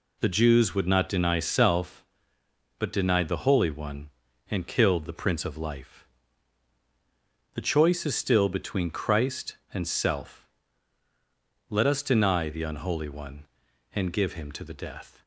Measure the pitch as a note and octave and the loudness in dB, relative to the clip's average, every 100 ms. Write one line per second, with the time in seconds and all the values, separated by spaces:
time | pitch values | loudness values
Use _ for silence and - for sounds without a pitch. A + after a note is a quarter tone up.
0 | _ _ A2 F2 A#2 A#2 G2+ F#2 F2+ F#2+ | _ _ -2 4 6 6 4 0 2 2
1 | F2+ F#2+ F2 E2+ - - A2 F2 F#2 - | 2 0 2 0 -2 2 4 4 -2 -12
2 | _ _ _ _ _ _ _ _ G#2 G2+ | _ _ _ _ _ _ _ _ -4 0
3 | F#2 F2+ E2 E2+ C3 C#3 E2+ D2 D2 C#2+ | 2 2 0 0 2 2 2 -2 -8 -8
4 | C#2+ _ _ _ _ G#2 F2 - G#2+ F2 | -12 _ _ _ _ -6 -2 2 4 2
5 | D#2+ - G2+ E2 E2+ D2+ D#2 C#2+ - - | -4 -4 -2 -2 -4 -6 -6 -8 -12 -20
6 | _ _ _ _ _ _ _ _ _ _ | _ _ _ _ _ _ _ _ _ _
7 | _ _ _ _ _ - G#2 D3 E3 F3 | _ _ _ _ _ -8 0 4 4 2
8 | D3+ A#2+ - A2+ G2 F2+ - G2 F2 - | -2 -4 2 4 4 -2 -4 -2 -2 -4
9 | - G#2+ C3 - - - _ G2 E2+ - | 0 2 0 -6 -12 -16 _ -6 -4 -2
10 | F2 D2 C#2+ - _ _ _ _ _ _ | -2 -2 -8 -20 _ _ _ _ _ _
11 | _ _ _ _ _ _ _ G#2 B2+ C#3+ | _ _ _ _ _ _ _ 0 2 0
12 | - A#2 G2+ F2+ D#2+ D2+ D#2+ D2 F2 E2 | 2 4 4 2 0 -2 -4 -4 -4 -4
13 | D2+ C#2+ D2 C#2+ - _ _ _ _ G#2+ | -4 -8 -10 -12 -18 _ _ _ _ -4
14 | F#2 G#2 F#2 - D2 - D2 D2+ - C2 | -2 0 -2 -2 -10 -10 -12 -10 -10 -12
15 | - _ | -18 _